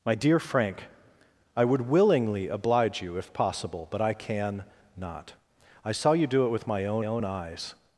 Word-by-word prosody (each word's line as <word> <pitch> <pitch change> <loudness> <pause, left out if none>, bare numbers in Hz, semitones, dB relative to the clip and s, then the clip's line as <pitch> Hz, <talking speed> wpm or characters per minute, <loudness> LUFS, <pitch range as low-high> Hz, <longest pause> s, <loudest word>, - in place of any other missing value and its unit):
My 115 -1 +1
dear 150 +8 +4
Frank, 115 -11 -1 0.7
I 120 - +4
would 130 +2 +3
willingly 120 - +3
oblige 115 -1 +1
you 90 0 -8
if 95 - -9
possible, 80 -3 -3
but 100 - -3
I 110 0 +1
can 105 -2 -5 0.3
not. 85 -4 -11 0.5
I 110 - -2
saw 150 +8 +3
you 160 0 +3
do 135 -2 +2
it - - 0
with 115 -1 -3
my 100 -3 -2
own 110 +2 -2
own 115 +2 -3
eyes 85 -4 -7
110 Hz, 180 wpm, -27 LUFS, 95-120 Hz, 0.7 s, dear